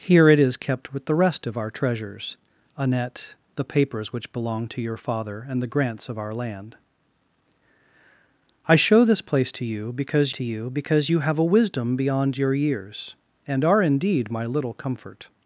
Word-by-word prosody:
Here 165 -4 +8
it 150 -1 +8
is 130 -3 +4
kept 130 0 -5
with 135 -1 -7
the 155 - 0
rest 180 -1 +2
of 120 0 -6
our 110 -2 -4
treasures, 110 -4 -4 0.4
Annette, 125 -2 -3 0.2
the 140 - -3
papers 130 -8 -1
which 120 -2 -9
belong 115 -1 -4
to 125 - -7
your 115 -1 -5
father 110 -2 -6
and 130 -2 -3
the 125 - -5
grants 125 -4 -2
of 120 - -8
our 105 0 -7
land. 110 -2 -8 1.9
I 165 0 +8
show 220 +8 +7
this 220 -4 +4
place 135 -7 0
to 125 - -7
you 110 +1 -6
because 140 +1 0
to 130 - -5
you 115 +1 -6
because 150 +2 0
you 165 -1 +3
have 155 +1 -1
a 160 - +4
wisdom 165 - +2
beyond 135 0 0
your 135 -1 +1
years, 135 -8 -3 0.3
and 140 +1 -1
are 200 +6 +6
indeed 150 - +1
my 115 0 -4
little 125 -1 -3
comfort. 130 -3 -9
130 Hz, 180 wpm, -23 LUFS, 115-150 Hz, 1.9 s, Here